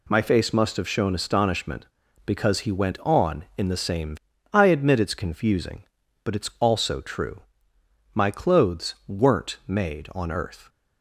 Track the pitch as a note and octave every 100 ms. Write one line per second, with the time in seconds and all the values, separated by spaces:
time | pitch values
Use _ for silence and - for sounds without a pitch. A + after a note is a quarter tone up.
0 | - G#2+ - B2 A2 A2+ A2 - F2+ -
1 | G2 F#2 - G2+ G2+ F2 - A#1+ - _
2 | _ _ - G2+ A2 G2 G#2+ F#2+ F#2+ F#2
3 | - D#3 E2+ D2 - - F#2+ F2+ - E2+
4 | D#2 D2+ _ _ _ G#3 G3+ D3+ C#3 B2+
5 | G#2 - F2+ E2 A2+ F#2 - G2 _ _
6 | _ _ - G2+ - _ A#2 A2+ - C2+
7 | - - B1+ - _ _ _ _ _ _
8 | _ A2 G2+ - F3+ F3+ G#2 E2+ - -
9 | - G2 C3 G2+ - - - G2 F2 D2+
10 | - F#2 E2+ E2+ - - - _ _ _